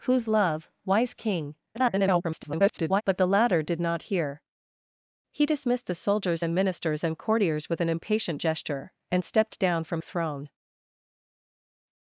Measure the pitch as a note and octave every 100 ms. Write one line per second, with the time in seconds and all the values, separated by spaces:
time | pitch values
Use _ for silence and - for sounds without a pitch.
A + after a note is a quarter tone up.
0 | - B3+ A3 G#3+ F#3 D#3 - _ F#3+ G3+
1 | B3 - A3 F3+ D3 - _ - C4 G3
2 | G3 F3 F3 D#3 D3 D#3+ D#3 - D#3+ G3
3 | G#3 F#3 F#3 G3 A#3 F3 D#3 E3 E3+ E3
4 | - F#3+ D3 C#3+ _ _ _ _ _ _
5 | _ _ _ - D4 D4+ A#3+ B3 - F3
6 | - G#3 F#3 E3+ E3 E3+ G3 F3 E3+ D3+
7 | E3 D#3+ - A3 F#3 D3+ - E3 E3 E3
8 | - G#3+ - C#3+ E3 D#3+ - C#3 F#3 _
9 | _ F#3 - F3 E3 - F3+ E3+ E3 E3
10 | - F3 E3 C#3+ C#3+ _ _ _ _ _
11 | _ _ _ _ _ _ _ _ _ _